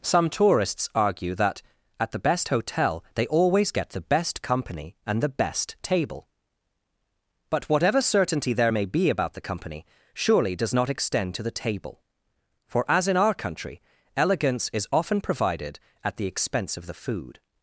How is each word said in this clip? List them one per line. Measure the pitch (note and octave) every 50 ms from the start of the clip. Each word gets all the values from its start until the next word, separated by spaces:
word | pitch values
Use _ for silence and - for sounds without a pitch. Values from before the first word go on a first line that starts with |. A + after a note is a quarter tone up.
Some | - - - F3 E3+ D#3+
tourists | - - G#3 G#3 E3+ A#2 G2 - - - - - _
argue | A2+ G#2+ G2+ F#2 - F#2 F2 F2+
that | F#2 G#2 G2 - - - _ _ _ _ _ _ -
at | A2+ -
the | - G#2
best | - C#3+ E3+ F3 - -
hotel | C3+ A#2 - - - - D3+ G#2 D#2+ E2+ - _ _
they | - A#2
always | - D#3 D#3+ F3+ F3+ F3+ G3+ G#3 -
get | - G2 F2+ _
the | - F#2+
best | E2 _ C#3 D#3+ E3+ - - -
company | - - B2 B2+ B2+ - - D2+ D2 D#2+ - _ _
and | A2 G#2 A2+
the | C3 D3 C3+
best | - A2 D#2+ - - - - - _ -
table, | - F#3 F3+ D#3 - - - _ _ _ _ _ _ _ _ _ _ _ _ _ _ _ _ _ _ _ _ _ _ _ _ _ _
but | D#3 D3 - -
whatever | D3+ D3 E3 F#3 A3 C4+
certainty | B3+ - - G3+ F#3 - E3 D3 - B2+ A#2
there | G#2+ A#2 A#2
may | A2+ G#2+ G2+
be | F#2 F#2+ E3 F#3+ D3+
about | A2 F#2+ F2 E2 -
the | -
company | - - F#2+ E2+ - E2+ D#2 D#2 - _ _ _ _ _ _
surely | - - - A3 F#3 A#2+ F#2+ F#2
does | F2+ A2+ G2+ A#2+
not | B2 B2 B2+
extend | C#3 - - - - A#2 G2 F#2 F2+
to | - G#2+
the | A#2 -
table, | - - A#2+ G#2+ F#2+ - D2 - _ _ _ _ _ _ _ _ _ _ _ _ _ _
for | _ - - -
as | - D#3 F3+ F3 G3
in | F#3
our | F3+ G3+ A3 G3+
country | - - G2 E2 - - D2+ C2+ - _ _ _ _ _ _ _
elegance | - D#3 F3+ G3 D3 - C#3 B2+ A#2+ - -
is | - A2 - - -
often | D3+ E3+ - G#3 G#3
provided | - - D#3+ - A2+ F#2+ F2 D#2+ D2+ D2 D2 - _ _ _ _ -
at | G#2 -
the | - G#2
expense | F#2+ - - - - - B2 G2 F2+ -
of | F2+ F2
the | F2 F2
food. | - - - A#2 F#2 C#2 B1+ C2+ - _ _ _ _